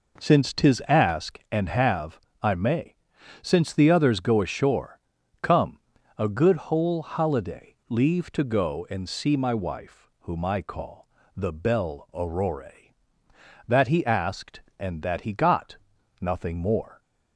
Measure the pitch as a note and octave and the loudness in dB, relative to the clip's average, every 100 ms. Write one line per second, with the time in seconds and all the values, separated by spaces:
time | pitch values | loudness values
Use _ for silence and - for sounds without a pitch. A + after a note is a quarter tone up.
0 | _ - - D3+ C3 - D3+ B2 - D3 | _ -16 4 6 6 2 4 4 2 4
1 | G2 D#2+ - - _ G#2+ F#2 B2 C3 F2+ | 4 0 -8 -16 _ -4 -2 0 0 0
2 | D#2 - _ _ A2 F2+ A2 D#3+ - _ | -6 -14 _ _ -2 0 0 -2 -6 _
3 | _ _ - - - F#3 D#3 - D3+ F3 | _ _ -20 -16 0 2 2 4 6 6
4 | C#3+ G2+ A#2+ A2 F#2 - C#3 A2+ - - | 4 2 2 0 0 0 0 0 -6 -20
5 | _ _ _ _ - E3+ G2+ - _ _ | _ _ _ _ 2 2 2 -6 _ _
6 | _ - G#2+ G#2 E3+ E3+ - D#3+ E3+ E3+ | _ -4 -4 2 2 2 -2 -2 -2 -4
7 | - - D#3+ C3+ F2+ - - _ _ A#2 | -6 -2 0 0 -4 -12 -18 _ _ 0
8 | C#3+ F3 - - C3+ A2 E2 D2 F2 F#2+ | 2 0 -4 -4 -2 0 -2 -4 -8 -8
9 | F#2 - C#3+ C#3+ B2+ A#2 E2+ C#2 - _ | -8 -4 0 0 0 -2 -4 -8 -14 _
10 | _ _ - E2+ F2+ G2+ - - - - | _ _ -8 -4 -2 -4 -6 -12 -12 -14
11 | _ _ _ - F#2 D#2+ A#2 A#2 F2 D2 | _ _ _ -6 -6 -4 -2 -2 -4 -8
12 | - - F2 F2 G2 C#2 C2 _ _ _ | -14 -8 -4 -2 -2 -4 -12 _ _ _
13 | _ _ _ _ - - - B2 A#2+ E3 | _ _ _ _ -20 -20 0 2 4 2
14 | A#2+ G#2+ F2 - - - _ - F#2+ E2 | 2 0 0 -6 -16 -20 _ -10 -8 -6
15 | F2 E2+ A2 G2+ E3 B2+ - - _ _ | -4 -4 -6 0 2 0 -4 -20 _ _
16 | _ _ F2+ F2+ F2+ E2+ F2 G#2+ - - | _ _ -4 -4 -4 -4 -2 -2 -4 -20
17 | _ _ _ | _ _ _